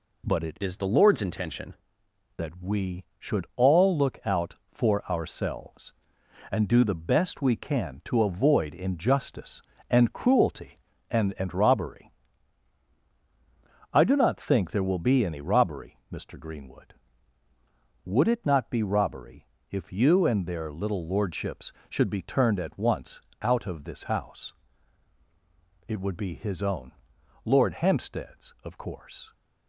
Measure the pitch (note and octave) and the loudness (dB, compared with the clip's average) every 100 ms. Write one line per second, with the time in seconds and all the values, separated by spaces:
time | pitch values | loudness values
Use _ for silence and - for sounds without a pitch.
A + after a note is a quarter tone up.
0 | _ _ - F2+ D#2+ - F#2+ F2 G2 A#2+ | _ _ -2 0 -2 -4 -6 -2 0 4
1 | G#3 D3 G2 - E2+ - D#2 - _ _ | 4 4 -2 -4 -8 -8 -12 -16 _ _
2 | _ _ _ - D#2+ F2 F2+ G#2 F#2+ F2+ | _ _ _ -8 -8 -8 -4 -2 -2 -6
3 | _ _ - G#2 - - B2+ E3 F#3+ D#3+ | _ _ -4 -4 -4 2 4 4 2 2
4 | C#3 - A2 F#2 E2+ - _ - A#2 G2+ | 0 -2 -2 0 -2 -10 _ -2 0 0
5 | - E2+ D#2+ - F#2+ A#1 - _ - _ | -2 -4 -4 -6 -6 -6 -12 _ -20 _
6 | _ _ _ - - G#2 G2 A#2+ G#2+ E2 | _ _ _ -20 -6 -2 4 4 4 0
7 | E2 C3 F#3 - C3+ A2+ - C#3+ E2 C2+ | 0 0 0 0 0 0 0 -2 -2 -8
8 | - A#2+ G#2+ F2+ C#3 B2+ D#2 - F#2 E2+ | -2 0 0 2 2 2 0 -4 -4 -2
9 | G2 C#3 - - - - _ _ _ B2 | 0 0 -2 -14 -12 -14 _ _ _ 4
10 | A#2+ - B3 C4 D#3 - - - _ _ | 4 2 2 4 2 0 -18 -20 _ _
11 | _ A2+ G2+ - F#2+ F2+ A2 A#2+ D#2 - | _ 0 0 -2 -4 2 4 4 0 -8
12 | - _ _ _ _ _ _ _ _ _ | -20 _ _ _ _ _ _ _ _ _
13 | _ _ _ _ _ _ _ _ - C#3 | _ _ _ _ _ _ _ _ 2 4
14 | F3 C#4+ G3+ - - C3 F2+ G2+ F#2+ F#2 | 4 4 2 0 2 2 2 -2 0 0
15 | F2 C3+ F#2 D2+ D2 A2+ F#2+ C#2+ B1 _ | 2 2 2 -2 2 2 2 -2 -12 _
16 | _ E2 - C#2 D#2+ D#2 C2+ - - - | _ -12 -10 -12 -10 -10 -12 -18 -20 -20
17 | _ _ _ _ _ _ _ _ _ _ | _ _ _ _ _ _ _ _ _ _
18 | F#2 G#2 F#3 A#3 D3+ C#3 - A#2 G#2 G#2 | -2 2 2 0 2 0 0 -2 0 0
19 | F#2 C2+ A#1+ D#2 _ _ _ G2 - F#2+ | 0 -4 -14 -20 _ _ _ -8 -6 2
20 | C3 F#3 D#3+ G#2+ F2 E2+ D#2 D2+ G#2 G2 | 4 4 4 0 0 -4 -6 -4 -4 -2
21 | E2 G2 G2+ - G2 - - _ _ - | 0 0 0 -2 -8 -8 -14 _ _ -2
22 | A#2+ G2 - - A#2+ F#2+ D#2+ - A2+ E2+ | 0 0 -4 0 2 2 -4 -2 -2 -2
23 | A#1+ - _ _ A2+ B2 G#2 E2 D2 C#2+ | -6 -18 _ _ -2 -2 -2 -8 -8 -10
24 | - G#2+ - - - _ _ _ _ _ | -4 -4 -4 -18 -18 _ _ _ _ _
25 | _ _ _ _ _ _ _ _ - G#2 | _ _ _ _ _ _ _ _ -8 -4
26 | G2 F2 G2 D#2 G#2+ F2 G2 F2 B1+ - | -4 -4 -6 -4 -6 -2 -2 -2 -8 -20
27 | _ _ _ _ - C3+ G#2+ E2+ F3+ D#3 | _ _ _ _ 2 4 4 2 0 0
28 | - F2+ C2 - - _ E2+ - - D2+ | -2 -10 -10 -16 -20 _ -14 -10 -10 -10
29 | - - - _ _ _ | -16 -20 -20 _ _ _